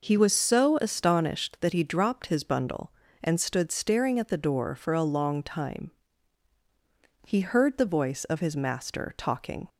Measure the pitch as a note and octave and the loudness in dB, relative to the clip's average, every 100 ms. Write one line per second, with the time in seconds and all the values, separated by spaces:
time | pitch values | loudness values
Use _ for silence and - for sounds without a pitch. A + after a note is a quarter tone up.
0 | - G#3 G#3 - - A#3+ C#4 D#4 G#3+ - | 2 4 6 4 4 4 4 4 0 0
1 | F3 E3+ D#3+ - - - F3 F3 D3+ E3+ | 2 2 0 -4 -8 -2 0 0 0 0
2 | G#3+ - - D#3 - C3 B2+ - - _ | 0 -2 -4 -4 0 -2 -2 -6 -10 _
3 | _ _ - E3+ - F#3 E3 - - A3 | _ _ -2 0 0 0 -2 -2 0 2
4 | C4 B3 A3 D#3 D3 C3+ A#2 C3 - D#3+ | 2 0 -2 -2 0 0 -2 -4 -2 0
5 | D#3+ D3 D3 D3 - - C#3 - - _ | 2 0 0 -2 -6 -6 -6 -8 -12 _
6 | _ _ _ _ _ _ _ _ _ _ | _ _ _ _ _ _ _ _ _ _
7 | _ _ - G3+ F#3 A#3+ C#4 C#4 A#3 D#3+ | _ _ -2 -2 2 2 2 2 0 2
8 | C3 C#3 - D#3+ E3 D3 C3+ B2 - - | 0 -4 -4 -2 -2 -2 -4 -4 -8 -8
9 | - - - B2 - - - | -8 -6 -4 -4 -6 -10 -12